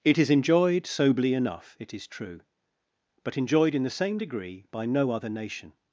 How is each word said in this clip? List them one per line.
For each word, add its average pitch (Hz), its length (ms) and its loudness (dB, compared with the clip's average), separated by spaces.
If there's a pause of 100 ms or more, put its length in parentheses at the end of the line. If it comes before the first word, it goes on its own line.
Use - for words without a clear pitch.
It 151 140 4
is 143 140 4
enjoyed 175 560 4
soberly 131 480 2
enough, 117 440 -4
it - 140 -12
is 101 140 -12
true, 87 340 -12 (800)
but - 140 -6
enjoyed 151 380 2
in 135 80 0
the 127 80 -4
same 202 280 -4
degree 98 540 -10
by 110 140 -6
no 131 260 0
other 113 180 -4
nation. 107 440 -10 (200)